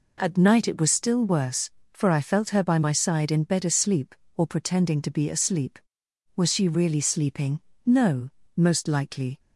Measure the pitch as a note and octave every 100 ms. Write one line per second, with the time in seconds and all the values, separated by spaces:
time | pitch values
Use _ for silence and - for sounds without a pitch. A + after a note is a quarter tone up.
0 | _ - F#3 F3 F#3+ A#3 G#3 E3 D#3 -
1 | A#3+ A#3+ G#3+ E3 B2+ C3 - - - -
2 | G3+ D#3 - G3 G#3+ G3+ F#3 D#3+ D3+ D3
3 | - D#3+ D3+ D#3 D#3 F#3 F3 - G3+ F3+
4 | B2+ - - - E3 D#3+ - F3+ E3+ D3+
5 | D3 D3+ D3 - - F3+ B2+ - _ _
6 | _ _ _ - E3+ - F#3 E3 F3 D3+
7 | C#3 - D3 - C#3 D3+ _ - - B3+
8 | A3+ B2+ B2 _ - - F3 E3 - D3
9 | C#3+ - C3 C#3 _